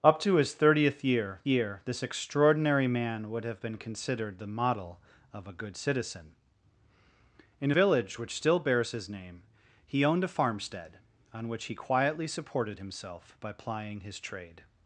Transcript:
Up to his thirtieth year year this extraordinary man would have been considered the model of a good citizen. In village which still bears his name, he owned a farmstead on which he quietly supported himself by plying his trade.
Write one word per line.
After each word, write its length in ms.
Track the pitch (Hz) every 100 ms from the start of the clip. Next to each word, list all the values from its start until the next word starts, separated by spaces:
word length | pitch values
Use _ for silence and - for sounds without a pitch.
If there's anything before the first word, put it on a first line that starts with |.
Up 160 | 151 156
to 140 | 208
his 200 | 175 135
thirtieth 480 | - 151 151 147 139
year 380 | 135 123 98 98 143
year 360 | 127 107 98
this 160 | - 120
extraordinary 880 | - - - 143 151 156 151 139 131
man 420 | 120 117 113 107
would 140 | 113
have 180 | 113 113
been 160 | 117 110
considered 600 | 110 110 - 120 107 92
the 80 | 104
model 500 | 110 123 110 90 87 _ - _
of 140 | 104 98
a 60 |
good 240 | 87 107 92
citizen. 540 | - 135 110 92 80 _ _ _ _ _ _ _ _ _ _ - _ _
In 120 | 139 151
village 420 | 196 139 101 -
which 180 | 113 -
still 220 | 151 175
bears 340 | 143 123 117
his 180 | 117 95
name, 320 | 101 90 87 _ _ _ _ _
he 200 | 139 143
owned 180 | 170
a 40 | 185
farmstead 680 | - 131 107 - 95 80 82 _ _ _
on 160 | 113 113
which 160 | 113 -
he 80 |
quietly 540 | 110 - 131 139 156 160
supported 500 | - 151 135 110 98
himself 580 | 98 - 98 87 - -
by 100 | 107
plying 480 | 104 - 110 107 104
his 200 | 104 95
trade. 420 | - 98 85 85 - _